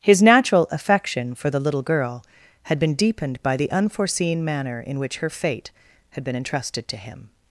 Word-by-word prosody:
His 205 -1 +7
natural 225 -6 +7
affection 155 -8 0
for 145 - -3
the 140 -1 -1
little 145 -1 -1
girl 125 -5 -2 0.4
had 160 -2 -2
been 160 -2 +1
deepened 150 - -1
by 130 -1 0
the 145 - -2
unforeseen 185 -4 -1
manner 135 -6 -4
in 135 +3 -8
which 135 -2 -5
her 160 - -3
fate - - -5 0.4
had - - -10
been 130 -1 -5
entrusted 130 -1 -5
to - - -6
him. - - -17
150 Hz, 185 wpm, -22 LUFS, 130-185 Hz, 0.4 s, His